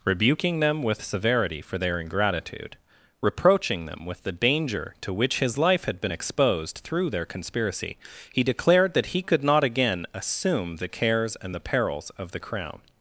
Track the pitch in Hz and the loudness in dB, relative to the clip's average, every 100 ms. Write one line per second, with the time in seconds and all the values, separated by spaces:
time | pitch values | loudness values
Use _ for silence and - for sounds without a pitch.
0 | - 92 110 151 180 165 151 151 123 107 | 0 4 4 4 0 2 2 2 0 -2
1 | - 98 110 123 92 78 - 92 90 87 | -4 -2 2 2 0 -4 -6 -2 0 -2
2 | 82 98 104 87 - - - - _ _ | -2 2 2 0 -6 -12 -12 -16 _ _
3 | _ _ 104 - 180 196 - 90 80 82 | _ _ 0 6 6 6 0 -4 -6 -8
4 | 85 90 - 87 120 151 151 101 - - | -8 -6 -8 2 2 2 -2 -4 -6 -10
5 | - 95 131 - 131 123 165 180 - 92 | -6 0 0 0 -2 2 2 2 -2 -4
6 | 98 85 - - 131 87 80 - - 165 | -4 -4 -4 2 2 2 -4 -10 -6 -4
7 | 180 98 85 95 85 120 110 - - - | -2 -2 -4 -8 -6 -2 -2 -4 -8 -10
8 | - - - - 123 123 - 180 185 139 | -18 -20 -4 0 2 2 6 6 6 0
9 | - 185 180 156 143 147 135 117 123 90 | 0 -4 2 2 4 4 4 2 0 0
10 | 87 92 - - 190 143 87 82 90 - | -6 -8 -6 -2 0 0 -2 -4 -6 -2
11 | 113 113 113 - 92 87 - 131 101 73 | 0 2 -2 -6 -8 -8 -2 0 0 -2
12 | - - 87 - - 107 80 - _ _ | -8 -10 -8 -8 -6 -6 -6 -10 _ _